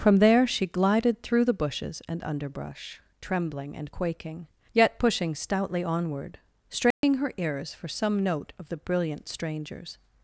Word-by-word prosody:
From 210 -2 +7
there 225 +5 +8
she 195 - +1
glided 210 +6 +3
through 240 0 +3
the 245 - +4
bushes 155 - -4
and 165 +1 -6
underbrush, 140 - -7 0.2
trembling 150 -6 -4
and 150 -2 -9
quaking, 165 -2 -6 0.2
yet 230 -1 +5
pushing 180 -10 +1
stoutly 185 +1 -2
onward, 165 -4 -3 0.3
straining 270 +3 +3
her 280 -1 -2
ears 155 -5 -4
for - - -11
some 210 +6 0
note 175 -7 -2
of 180 -5 -15
the 170 - -4
brilliant 165 -2 -3
stranger's. 155 +1 -7
175 Hz, 150 wpm, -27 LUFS, 155-210 Hz, 0.3 s, there